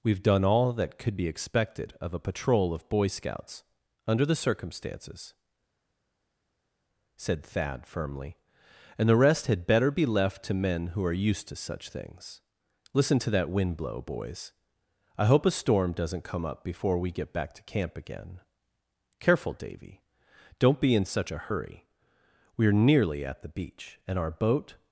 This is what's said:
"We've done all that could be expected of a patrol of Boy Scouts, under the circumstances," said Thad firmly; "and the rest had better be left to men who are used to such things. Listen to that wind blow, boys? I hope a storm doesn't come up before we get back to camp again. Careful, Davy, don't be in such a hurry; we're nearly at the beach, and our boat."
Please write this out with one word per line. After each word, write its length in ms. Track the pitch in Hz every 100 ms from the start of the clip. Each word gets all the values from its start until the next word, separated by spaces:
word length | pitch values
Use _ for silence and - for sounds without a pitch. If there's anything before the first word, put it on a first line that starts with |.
"We've 200 | 117 95
done 200 | 107 98
all 300 | 95 110 123
that 240 | 117 80 -
could 220 | 120 95
be 100 | 85
expected 680 | 78 - 113 107 - 55 -
of 140 | 85
a 60 | 85
patrol 520 | - - - 117 90
of 160 | 82 _
Boy 200 | 104 101
Scouts, 560 | - - 50 - - _ _ _ _ -
under 180 | 113
the 100 | 143
circumstances," 1000 | 160 135 104 87 - - - - - - _ _ _ _ _ _ _ _ _ _ _ _ _ _ _ _ _ _ _
said 280 | - 82
Thad 420 | - 92 73 65 67
firmly; 520 | 85 73 69 69 - _ _ _ - - -
"and 100 | 110
the 120 | 113
rest 280 | 139 160 -
had 200 | 98 87
better 240 | 113 135
be 160 | 147 143
left 360 | 107 95 -
to 100 | -
men 340 | 95 95 85 85
who 160 | 92
are 80 | 90
used 360 | 90 104 98 -
to 80 | -
such 340 | - - -
things. 500 | - 50 - - - _ _ _ _ -
Listen 240 | 135 139 135
to 120 | -
that 200 | 101 78
wind 260 | 95 92 82
blow, 240 | 69 57
boys? 520 | - 58 53 - - _ _ _ _ _ _ -
I 80 | 107
hope 180 | 147
a 60 | 196
storm 420 | - - 101 90
doesn't 320 | 85 82 90
come 220 | - 90 80
up 180 | -
before 320 | 92 85 101 90
we 160 | 90
get 220 | 87 80
back 180 | 85 76
to 80 | -
camp 340 | - 107 85 -
again. 420 | - 50 69 90 _ _ _ _ _ _ _ _
Careful, 320 | - 175 -
Davy, 500 | 64 50 50 - - _ _ _ _ - _
don't 220 | 127 143
be 140 | 135
in 100 | 113
such 260 | 92 110 90
a 220 | 78 -
hurry; 360 | 95 50 - _ _ _ _ _ _ _ -
we're 160 | 110
nearly 540 | 104 120 151 92 71 67
at 160 | 69
the 60 | 80
beach, 520 | 98 78 - - - -
and 140 | 92
our 100 | 80
boat." 460 | 78 113 135 - - _